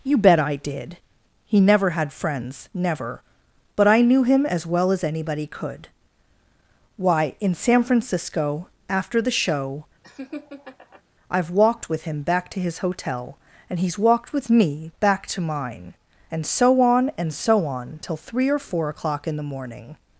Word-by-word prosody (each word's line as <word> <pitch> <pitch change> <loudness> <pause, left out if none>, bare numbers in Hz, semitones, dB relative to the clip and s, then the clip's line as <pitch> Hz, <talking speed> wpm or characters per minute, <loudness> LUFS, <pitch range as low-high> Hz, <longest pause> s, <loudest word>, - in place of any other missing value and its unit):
"You 280 +1 +2
bet 190 -6 +7
I 150 -1 0
did. 145 +5 -9 0.5
He 210 -2 +4
never 195 -1 +5
had 155 -3 -2
friends 135 -5 -6
never 180 -4 -4 0.5
but 205 0 +5
I 220 +3 +7
knew 255 +2 +5
him 270 +3 +4
as 175 - -2
well 175 +3 +1
as 185 -1 -2
anybody 155 -1 -3
could. 150 - -10 1.1
Why, 165 - +1
in 195 -3 +1
San 240 +8 +3
Francisco, 175 - -2 0.2
after 195 +5 0
the 255 - -1
show, 150 - -2 1.4
I've 180 -2 -1
walked 215 +2 +3
with 160 0 -4
him 155 -3 -6
back 180 +3 -1
to 195 - -6
his 175 -2 -4
hotel, 135 -8 -5 0.3
and 180 - -4
he's 180 0 -2
walked 230 +2 +3
with 280 -4 -3
me 165 -9 +2
back 200 -2 +2
to - - -4
mine, 125 - -6 0.4
and 160 -1 -5
so 255 +7 +4
on 250 +2 +4
and 160 -3 -3
so 220 -3 +2
on 130 +2 -8
till 165 -3 -6
three 255 - -2
or 290 0 +1
four 165 - -4
o'clock 150 0 -5
in 155 -2 -4
the 145 -1 -6
morning. 130 +1 -11
175 Hz, 165 wpm, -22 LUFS, 150-215 Hz, 1.4 s, bet